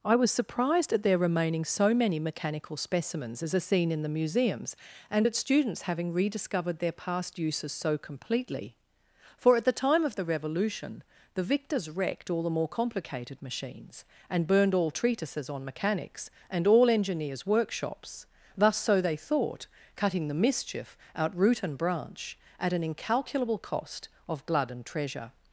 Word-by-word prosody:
I 220 - +5
was 240 -2 +5
surprised 280 +7 +1
at 210 - +2
there 190 -4 +5
remaining 165 -2 +1
so 205 +6 +3
many 230 -8 +3
mechanical 155 -1 -5
specimens 150 -7 -3
as 165 - -4
are 190 - +4
seen 175 -1 +2
in 160 -1 -2
the 150 - -3
museums, 160 +11 0 0.4
and 215 +2 +4
at 235 -1 +2
students 270 - +2
having 175 -1 -3
rediscovered 185 -3 -1
their 170 -1 -1
past 180 -1 -5
uses 155 -3 -2
so 150 +1 -1
completely; 230 - -5 0.6
for 250 -1 +7
at 235 - -1
the 255 - +5
time 300 +6 +3
of 270 -8 -2
the 195 - -2
revolution 165 +5 -3 0.3
the 185 - 0
victors 280 - -1
wrecked 180 +2 -3
all 165 -1 0
the 170 - -1
more 160 -1 0
complicated 150 - -5
machines, 130 - -9 0.2
and 170 -3 0
burned 195 +1 +5
all 175 -3 +3
treatises 160 - -2
on 140 -2 -6
mechanics, 195 +9 -3 0.2
and 175 -1 -1
all 230 +4 +9
engineers' 170 - 0
workshops, 215 +3 -2 0.3
thus, 210 +2 +6
so 200 -3 +4
they 170 -4 0
thought, 300 - -2 0.3
cutting 185 -7 0
the - - -3
mischief 230 - -1 0.2
out 160 +2 -1
root 215 +6 +4
and 160 -8 -4
branch, 170 0 -4 0.2
at 180 - -1
an 175 -2 0
incalculable 230 - -1
cost - - -7 0.2
of 155 -5 -5
blood 140 -6 +1
and 125 -1 -11
treasure. 140 -7 -6
180 Hz, 165 wpm, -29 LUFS, 155-220 Hz, 0.6 s, all